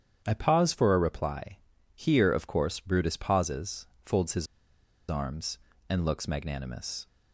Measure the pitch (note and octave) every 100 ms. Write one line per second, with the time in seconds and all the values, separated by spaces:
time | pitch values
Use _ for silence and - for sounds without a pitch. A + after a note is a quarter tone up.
0 | _ _ - A2 - D#3+ F3 - A2 F#2
1 | E2 - D#2 C#2+ - - _ _ _ -
2 | - C#3+ F#2+ C2+ - E2+ D2 - - F#2
3 | D#2+ - - F#2+ E2 C#2 F#2 - - _
4 | - G2+ E2+ F2+ D#2+ _ _ _ _ _
5 | - D2+ C2+ D#2 - - _ _ _ F#2+
6 | D#2+ D2+ - D2 D2+ C#2 C2 A#1+ - -
7 | - _ _